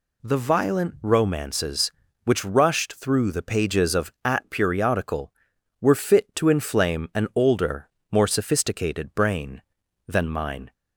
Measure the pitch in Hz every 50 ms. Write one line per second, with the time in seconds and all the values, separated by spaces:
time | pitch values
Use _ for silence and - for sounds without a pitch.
0 | _ _ _ _ - 113 135 135 123 127 160 185 202 196 196 185 175 170 - -
1 | - 107 113 113 113 98 87 76 71 69 69 - 85 73 69 - - - _ _
2 | _ _ _ _ _ 117 117 - - 98 98 127 147 165 156 - - - - -
3 | - 131 135 131 120 101 80 85 - - 113 110 107 104 98 98 90 82 85 90
4 | 78 - _ _ _ 127 127 - _ _ - - 104 92 90 95 104 120 127 98
5 | - - - 73 67 _ _ _ _ _ _ _ _ _ _ _ 113 135 143 -
6 | - - 202 208 - _ _ - 156 160 156 151 - - - 110 92 87 82 80
7 | 80 - _ 107 107 - _ 123 127 135 127 98 92 65 - 71 - _ _ _
8 | _ _ - 104 104 101 - - - - 151 - - - 101 - 95 80 71 78
9 | 78 76 _ - 104 104 98 82 71 67 65 65 _ _ _ _ _ _ _ _
10 | _ - 87 98 85 80 80 78 78 71 69 64 64 62 _ _ _ _ _